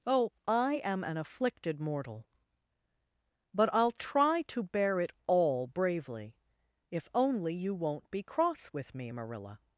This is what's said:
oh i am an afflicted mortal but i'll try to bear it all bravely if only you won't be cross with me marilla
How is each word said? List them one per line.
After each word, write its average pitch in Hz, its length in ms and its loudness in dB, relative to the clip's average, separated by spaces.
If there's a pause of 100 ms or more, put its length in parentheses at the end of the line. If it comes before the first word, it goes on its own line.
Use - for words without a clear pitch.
oh 247 260 4 (160)
i 254 360 2
am 190 200 0
an 160 140 -2
afflicted 160 640 -2
mortal 135 480 -4 (1300)
but 214 200 4
i'll 226 180 4
try 302 520 2
to 247 200 -6
bear 196 380 0
it 175 120 -2 (140)
all 151 400 4
bravely 131 720 -4 (540)
if 170 240 -6
only 226 400 2
you 185 200 -2
won't 160 360 -4
be 196 120 -4
cross - 500 0
with 139 220 -8
me 123 180 -8
marilla 113 500 -10 (160)